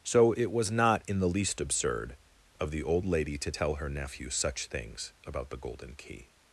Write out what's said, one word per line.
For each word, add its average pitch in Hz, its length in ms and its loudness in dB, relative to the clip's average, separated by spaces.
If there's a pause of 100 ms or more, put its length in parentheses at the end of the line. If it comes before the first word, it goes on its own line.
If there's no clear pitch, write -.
So 117 280 8
it 110 200 0
was 110 200 0
not 113 360 4
in 98 120 0
the 92 100 4
least 98 320 0
absurd 60 560 -2 (420)
of 78 120 -2
the 78 120 -4
old 87 220 2
lady 78 320 0
to - 140 -6
tell 76 280 0
her 73 120 -6
nephew 69 420 -8
such - 360 -2
things 55 460 -10 (140)
about 65 240 -8
the 67 60 -8
golden 65 380 -12
key. - 380 -18 (200)